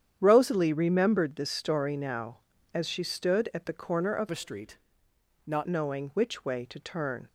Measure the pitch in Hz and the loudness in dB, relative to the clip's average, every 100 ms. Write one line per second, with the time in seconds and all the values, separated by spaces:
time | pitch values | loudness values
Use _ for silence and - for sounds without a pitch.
0 | _ _ 196 233 254 208 165 151 170 180 | _ _ 8 8 8 2 2 2 2 4
1 | 196 202 156 147 143 - - 151 143 143 | 4 4 0 -2 -6 -4 -2 0 -2 -4
2 | 139 120 113 120 _ _ _ 175 160 - | -4 -6 -8 -14 _ _ _ -6 -4 -6
3 | 175 - 180 196 226 170 - 156 - 170 | -6 -2 0 0 0 -6 -8 -10 -4 -2
4 | 190 - 214 165 - 104 107 - _ _ | 0 -2 -4 -8 -8 -12 -12 -20 _ _
5 | _ _ _ _ - 151 165 175 147 139 | _ _ _ _ -4 -4 -2 -2 -2 -4
6 | 139 196 233 - 143 127 123 147 - 175 | -4 -2 -2 -2 -4 -6 -6 -14 -10 -6
7 | 143 120 104 | -4 -6 -8